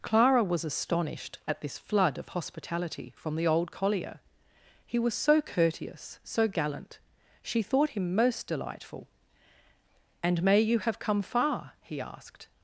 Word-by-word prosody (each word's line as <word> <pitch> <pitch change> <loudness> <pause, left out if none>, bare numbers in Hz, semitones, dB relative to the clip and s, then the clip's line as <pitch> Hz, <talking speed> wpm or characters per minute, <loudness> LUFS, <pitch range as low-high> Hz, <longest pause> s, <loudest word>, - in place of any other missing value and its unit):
Clara 240 +2 +6
was 175 -4 -1
astonished 165 +2 -2
at 150 0 -2
this 145 -3 -6
flood 190 -8 +2
of - - -9
hospitality 170 -1 -5
from 155 -1 -5
the 165 +1 +1
old 165 +2 +2
collier. 195 -1 -2 0.7
He 240 - -1
was 235 -1 +1
so 300 +1 +5
courteous, 165 - -2
so 225 -1 +2
gallant! 155 -7 -4 0.4
She 230 - 0
thought 280 +7 +3
him 195 -10 -3
most 235 +4 +2
delightful. - - -7 1.1
"And 175 0 +1
may 195 +2 +7
you 225 +1 +3
have 225 -1 -2
come 205 -1 +1
far?" 245 +9 -1
he - - -7
asked. - - -12
195 Hz, 145 wpm, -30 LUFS, 170-230 Hz, 1.1 s, may